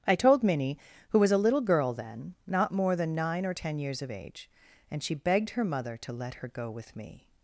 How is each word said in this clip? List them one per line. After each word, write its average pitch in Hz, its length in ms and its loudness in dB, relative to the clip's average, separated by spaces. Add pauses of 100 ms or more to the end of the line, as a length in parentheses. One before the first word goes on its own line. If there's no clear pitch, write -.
I 190 80 6
told 262 260 6
Minnie, 147 380 0 (320)
who 214 80 6
was 202 120 6
a 202 60 4
little 233 240 4
girl 156 320 2
then, 113 400 -10 (140)
not 185 240 0
more 190 240 0
than 165 180 -2
nine 165 320 -2
or 185 80 -4
ten 156 260 -6
years 139 240 -6
of 131 80 -8
age, - 400 -12 (400)
and 151 140 -6
she 165 100 -4
begged 190 360 0
her 240 140 -2
mother 123 340 -2
to - 140 -10
let 123 240 -6
her 127 120 -10
go 120 220 -8
with 110 260 -12
me. - 340 -14 (140)